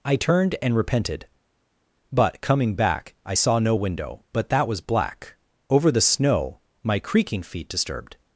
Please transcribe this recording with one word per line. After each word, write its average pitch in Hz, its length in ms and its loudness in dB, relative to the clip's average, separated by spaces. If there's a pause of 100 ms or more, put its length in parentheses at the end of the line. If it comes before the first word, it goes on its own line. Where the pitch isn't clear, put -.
I 139 120 0
turned 175 480 2
and 120 120 2
repented, 110 520 -2 (840)
but 123 300 0
coming 127 360 2
back 87 380 -2 (120)
I 95 80 -6
saw 117 260 2
no 113 160 2
window 90 640 -4
but 113 160 -2
that 135 180 0
was 101 140 -4
black. - 540 -4 (340)
Over 147 200 4
the 117 120 2
snow 101 580 0 (220)
my 104 180 0
creaking 120 420 -2
feet - 280 -10
Disturbed 62 480 -8 (180)